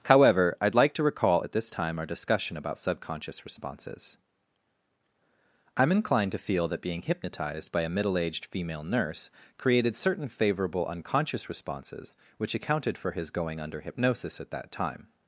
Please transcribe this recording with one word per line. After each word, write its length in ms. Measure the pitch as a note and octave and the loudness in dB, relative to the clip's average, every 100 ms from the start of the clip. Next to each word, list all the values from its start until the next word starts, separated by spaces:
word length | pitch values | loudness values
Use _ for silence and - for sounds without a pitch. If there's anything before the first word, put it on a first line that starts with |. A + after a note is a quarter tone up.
However, 520 | - C3+ C3 F#2 F2+ - | 8 10 10 8 4 4
I'd 160 | G#2 | 2
like 180 | A2+ D3 | 4 4
to 80 | - | 2
recall 420 | D3+ - G#2 F2 | -2 2 4 4
at 80 | - | 2
this 180 | A2 - | -4 -4
time 300 | - E2 E2 | -4 -2 -2
our 60 | |
discussion 500 | D#2+ E2 - A2 - | -4 -6 0 0 -2
about 240 | D#2 C#2+ - | -6 -6 -4
subconscious 640 | - E2+ - D#2 - - | -4 -4 -6 -8 -8 -12
responses. 760 | - - C#2 - - - - - _ _ _ _ _ _ _ _ _ _ _ _ _ _ _ | -14 -10 -10 -10 -12 -12 -14 -18 _ _ _ _ _ _ _ _ _ _ _ _ _ _ _
I'm 160 | - C3+ | 2 4
inclined 400 | G3 G#3+ B2 G2+ | 4 4 2 2
to 40 | G2 | -2
feel 300 | - F2+ E2+ | 0 0 0
that 120 | E2 | -2
being 200 | F2+ E2+ | -4 -6
hypnotized 720 | - F3 F2+ - D2+ D#2 - | -4 -4 -4 -6 -6 -6 -4
by 120 | F2 | -2
a 60 | E2 | 0
middle 280 | F2+ G2+ F2+ | 0 0 0
aged 280 | E2+ E2 | 0 -4
female 380 | - F#2+ E2 D#2 | -8 -6 -4 -6
nurse 460 | D#2+ A#2+ D#2+ D#2+ - - - - | -2 -2 -2 -4 -10 -10 -20 -2
created 380 | B2+ B2 A#2 | 2 4 2
certain 320 | G#2+ F#3+ F#3 C#3+ | 0 -2 -2 -6
favorable 580 | - G#2+ F#2+ F#2 F2+ E2 | 0 2 2 0 0 -2
unconscious 600 | F2 - C3+ D3+ A#2 - | -4 -2 -2 0 -4 -6
responses 680 | - - C#2+ - - - - _ _ | -8 -6 -8 -10 -12 -12 -16 _ _
which 180 | A2 | -4
accounted 420 | B2 - D3+ B2+ F#2+ | -4 -2 0 0 -2
for 140 | F#2 | -4
his 200 | F2+ D#2+ | -4 -4
going 280 | - E2 D#2+ | -4 -4 -4
under 220 | D#2 D#2 | -6 -6
hypnosis 580 | D#2 - B2 A#2+ E2 - | -8 0 0 0 -4 -8
at 100 | - | -8
that 200 | C#2 - | -8 -10
time. 380 | - E2+ B1+ - _ | -4 -4 -4 -18 _